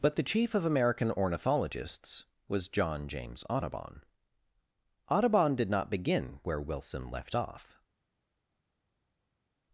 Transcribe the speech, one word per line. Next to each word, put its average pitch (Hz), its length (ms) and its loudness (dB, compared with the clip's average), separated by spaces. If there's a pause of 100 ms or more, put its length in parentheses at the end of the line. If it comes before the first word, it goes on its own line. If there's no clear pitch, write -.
But 151 140 2
the 156 80 0
chief 226 320 0
of 180 100 2
American 123 460 4
ornithologists 127 1120 0 (220)
was 98 200 -2
John 78 400 -2
James 62 440 -6
Audubon. 73 500 -4 (1080)
Audubon 190 420 4
did 117 160 0
not 98 220 0
begin 90 500 -2
where 78 180 -2
Wilson 71 520 -4
left 62 240 -6
off. - 420 -6 (2000)